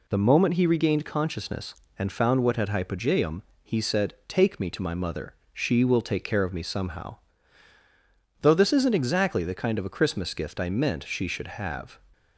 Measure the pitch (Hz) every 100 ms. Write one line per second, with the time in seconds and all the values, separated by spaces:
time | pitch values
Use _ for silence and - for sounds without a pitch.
0 | _ 101 101 151 185 175 175 165 156 151
1 | 143 151 156 - - - - - _ -
2 | 95 - 117 131 123 113 101 104 92 90
3 | 113 185 85 82 - _ _ 113 - 107
4 | 101 - - - 190 - 90 - 85 87
5 | 87 82 - _ _ - - 120 123 120
6 | - 98 - 104 92 90 82 98 92 82
7 | - 117 _ _ _ _ - _ _ _
8 | _ _ _ _ 143 160 196 285 254 202
9 | 123 180 190 104 85 92 120 104 95 -
10 | 151 - 87 - 78 - 90 101 147 78
11 | - - 90 - - - 95 67 - -
12 | _ _ _